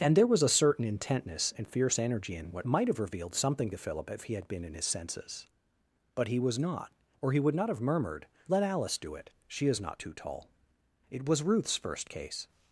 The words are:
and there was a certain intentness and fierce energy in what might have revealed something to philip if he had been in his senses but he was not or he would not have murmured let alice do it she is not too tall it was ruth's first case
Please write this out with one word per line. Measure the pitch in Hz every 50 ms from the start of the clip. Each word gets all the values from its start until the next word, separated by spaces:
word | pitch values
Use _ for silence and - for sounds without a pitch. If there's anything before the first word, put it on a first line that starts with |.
and | - 147 156
there | 185 226
was | 240 240 180
a | 151 127
certain | - - 156 147 143 - 117
intentness | 110 104 98 - - 135 127 - 95 82 78 - - - -
and | 107
fierce | - - 123 131 127 - -
energy | 117 120 123 107 101 - 87
in | 82 82 85
what | 90 90 -
might | 120 131 175 247
have | 247 170 113
revealed | 107 92 - 87 85 78 -
something | - - 139 147 - 123 104
to | 95
philip | - - - 78 78 76 -
if | 107 -
he | - - 113
had | 101 90
been | _ 101 87
in | 87 82 78
his | 82 -
senses | - - 85 82 82 - - - - - - - _ _ _ _ _ _ _ _ _ _ _ _ _ _
but | - 120 107
he | 123 123
was | 123 127 113
not | 123 147 180 165 - - - _ _ _ _ _ _
or | - -
he | 135 147
would | 139 151 147
not | 165 208 226
have | - 107
murmured | 117 135 156 170 120 85 78 76 - _ _ _ _
let | - 185 196
alice | 202 196 190 165 110 92 -
do | - - 78 76
it | 71 - - _ _ _ _
she | - - 143
is | 139 123 104
not | 98 80 - -
too | - 82
tall | 80 - - - 69 - - _ _ _ _ _ _ _ _ _ _ _ _ _
it | - 127 135
was | 143 160 139
ruth's | 151 180 220 220 - - -
first | - - 90 73 - - -
case | - 78 73 - - - - _ _ _ _ _